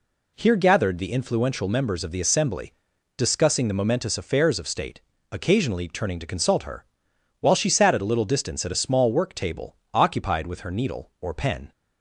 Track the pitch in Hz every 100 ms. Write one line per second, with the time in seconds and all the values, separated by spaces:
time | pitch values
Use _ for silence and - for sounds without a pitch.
0 | _ _ _ - 214 220 180 190 101 87
1 | 92 123 120 117 127 - 95 117 127 87
2 | 90 90 85 151 151 78 58 _ _ _
3 | _ - 120 - 151 - 117 98 101 120
4 | 107 - - 135 160 95 80 - 67 -
5 | _ _ _ 90 - 214 147 90 87 -
6 | 101 87 80 90 - 185 - 58 _ _
7 | _ _ _ _ 139 - 196 - 202 117
8 | 98 117 104 139 - 69 85 92 - 131
9 | 120 127 - - 90 76 - _ _ 110
10 | 170 - 101 82 85 87 92 95 127 62
11 | - _ 85 82 135 69 71 _ _ _